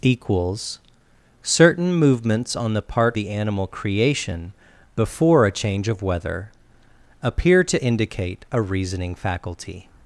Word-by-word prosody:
Equals 105 -6 -1 0.6
Certain 175 +2 +5
movements 120 -7 +2
on 115 -2 -3
the 105 - -1
part 115 +1 0
the 105 -2 -5
animal 105 -2 -3
creation 100 -4 -2 0.4
before 155 - +4
a 100 - +2
change 100 +1 -3
of 110 -3 -3
weather 95 +1 -5 0.7
appear 180 +1 +4
to 175 - 0
indicate 110 -6 -3
a 120 -3 +1
reasoning 95 -2 -5
faculty. 90 -2 -8
105 Hz, 120 wpm, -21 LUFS, 95-120 Hz, 0.7 s, Certain